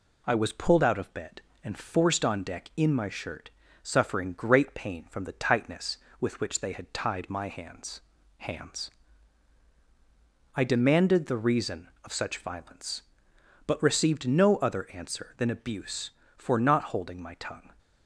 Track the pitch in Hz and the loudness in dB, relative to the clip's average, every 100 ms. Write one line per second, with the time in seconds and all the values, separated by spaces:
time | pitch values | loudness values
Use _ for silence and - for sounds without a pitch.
0 | _ _ - 120 110 - - 170 135 104 | _ _ 0 2 0 0 6 6 6 2
1 | 92 - 82 - _ _ 135 95 - 165 | -4 -10 -12 -18 _ _ -10 -10 -2 2
2 | 170 160 127 101 95 87 - - 156 135 | 2 2 0 -2 -4 -8 -10 0 2 2
3 | 101 - 92 80 - _ _ _ - 139 | -2 -6 -10 -12 -16 _ _ _ 0 0
4 | 117 101 92 87 113 131 139 - 107 82 | 2 -2 -4 -6 4 6 6 -6 -10 -10
5 | - 107 92 - - 120 - 85 - - | -10 -8 -8 -6 2 2 0 -10 -10 -10
6 | _ - 117 - 104 - 101 92 90 - | _ -4 -4 -2 -4 -4 -6 -8 -10 -4
7 | 117 95 90 98 98 90 82 - - - | -4 -4 -6 -6 -6 -10 -14 -14 -14 -14
8 | _ _ _ _ - 80 - - - _ | _ _ _ _ -10 -10 -12 -12 -12 _
9 | _ _ _ _ _ _ _ _ _ _ | _ _ _ _ _ _ _ _ _ _
10 | _ _ _ _ _ - 127 123 127 160 | _ _ _ _ _ -2 2 4 6 6
11 | 185 185 147 120 117 120 107 85 87 _ | 6 4 2 0 2 2 0 -8 -14 _
12 | - - 104 - 90 87 80 - - - | -12 -6 -4 -6 -8 -10 -12 -16 -12 -12
13 | _ _ _ _ _ _ - 147 147 - | _ _ _ _ _ _ -4 2 2 4
14 | 160 151 127 147 202 196 123 98 - 87 | 0 0 0 4 4 4 0 -2 -8 -12
15 | 85 - - - 117 110 - 101 - - | -12 -12 -12 -4 -2 -2 -6 -8 -8 -10
16 | - _ _ _ - 117 127 151 - 101 | -10 _ _ _ 0 2 4 2 0 -6
17 | 87 90 85 82 - - - - _ _ | -6 -10 -12 -12 -12 -12 -18 -20 _ _